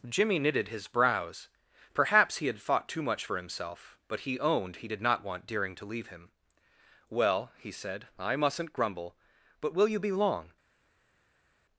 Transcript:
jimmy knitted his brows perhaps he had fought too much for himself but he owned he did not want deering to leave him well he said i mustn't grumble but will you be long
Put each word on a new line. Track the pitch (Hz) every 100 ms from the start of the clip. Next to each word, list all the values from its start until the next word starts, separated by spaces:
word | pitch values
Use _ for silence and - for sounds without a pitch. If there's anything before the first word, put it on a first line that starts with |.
| 120
jimmy | 127 214 180
knitted | 143 131 104
his | 110 -
brows | 120 123 104 85 - - _ _ _ -
perhaps | - 139 214 196 -
he | 143
had | 107
fought | - 139 -
too | 160
much | 139 107
for | - 95
himself | 90 - 85 87 - - _
but | 110
he | 139 127
owned | 151 147 92 90
he |
did | 110 107
not | 120 120
want | 98 90 107
deering | 110 95 92
to |
leave | 104 117 -
him | 87 87 _ _ _ _ _ _ - _
well | 113 107 95 127 -
he | 110
said | - 101 98 - -
i | 98 139
mustn't | 147 - 165
grumble | - 113 87 87 _ _ _ _ _
but | 151
will | 170 214
you | 214
be | 202
long | 190 208 95 80 _ _ _ _ _ _ _ _ _ _ _ _